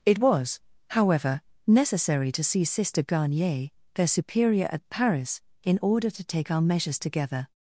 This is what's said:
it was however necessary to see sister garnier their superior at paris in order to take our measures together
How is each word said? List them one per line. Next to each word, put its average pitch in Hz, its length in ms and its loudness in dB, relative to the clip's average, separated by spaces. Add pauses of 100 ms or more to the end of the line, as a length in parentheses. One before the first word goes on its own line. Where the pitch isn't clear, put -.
it 208 140 4
was 208 440 0 (280)
however 156 520 2 (260)
necessary 175 680 2
to 156 120 -4
see 185 200 0
sister 175 380 -2
garnier 151 680 -2 (240)
their 175 120 2
superior 214 640 0
at - 180 -8
paris 180 520 -2 (240)
in 180 160 2
order 220 300 0
to - 120 -14
take 160 280 -4
our 160 100 0
measures 165 380 0
together 139 500 -4 (220)